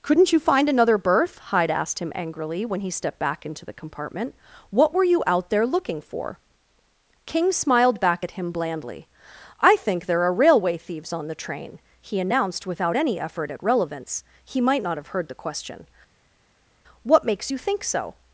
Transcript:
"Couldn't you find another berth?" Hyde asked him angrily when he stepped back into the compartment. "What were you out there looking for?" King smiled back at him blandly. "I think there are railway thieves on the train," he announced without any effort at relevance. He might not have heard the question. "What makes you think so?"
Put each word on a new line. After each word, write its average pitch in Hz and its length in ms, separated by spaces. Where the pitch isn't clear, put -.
"Couldn't 330 300
you 320 60
find 285 280
another 233 300
berth?" 208 400
Hyde 170 320
asked 156 300
him 165 160
angrily 165 500
when 208 140
he 196 100
stepped - 300
back 147 260
into 151 200
the - 80
compartment. 156 600
"What 277 240
were 370 80
you 349 240
out 180 240
there 214 140
looking 254 360
for?" - 380
King 339 240
smiled 247 480
back 175 260
at 175 100
him 175 200
blandly. 160 560
"I 415 140
think 180 320
there 175 160
are 180 100
railway 202 440
thieves 165 360
on 156 140
the 160 80
train," 147 460
he 190 200
announced 190 440
without 175 320
any 262 240
effort 156 320
at 139 120
relevance. 165 600
He - 160
might 254 220
not 170 160
have 143 100
heard 175 200
the - 140
question. - 440
"What 269 200
makes - 260
you 269 80
think 403 280
so?" 104 300